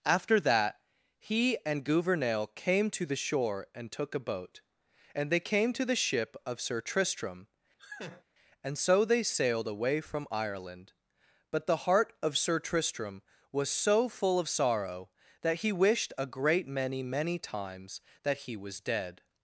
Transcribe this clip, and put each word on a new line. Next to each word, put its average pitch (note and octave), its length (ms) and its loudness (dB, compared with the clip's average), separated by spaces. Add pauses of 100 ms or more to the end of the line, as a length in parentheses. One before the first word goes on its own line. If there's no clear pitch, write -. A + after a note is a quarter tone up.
After F#3 340 4
that, A#2 380 4 (420)
he A#3 460 0
and D3 200 -2
Gouvernail D3 640 2
came G3+ 440 0
to - 140 -2
the C#3 100 -2
shore A#2 600 -2
and A#2 160 -10
took - 240 -6
a C#3+ 40 -2
boat G#2+ 420 -6 (540)
and D3 160 -2
they E3+ 100 2
came G#3+ 320 2
to C4 120 -2
the A#3 120 2
ship - 480 -2
of B2 160 -6
Sir A#2 220 -4
Tristram, G2 640 -4 (1120)
and C#3+ 140 -4
so F#3+ 280 4
they A#3 180 2
sailed A#2 460 0
away A#2 320 0
from D3 300 -8
Ireland. G2 640 -6 (580)
But D#3 160 -2
the E3 200 0
heart G3 260 4 (100)
of D3+ 140 0
Sir E3 220 0
Tristram A2 640 -4 (300)
was C#3 180 0
so A3 380 4
full F#3 320 2
of D#3+ 80 -4
sorrow G2 640 -2 (320)
that D#3+ 160 0
he G#3+ 140 0
wished G3 460 2
a C#3 80 -2
great D3 400 0
many C3 380 -4
many D#3 340 -2
times F#2+ 600 -8 (240)
that C#3+ 140 0
he A#2 180 -8
was G2 240 -10
dead. G2 420 -4 (220)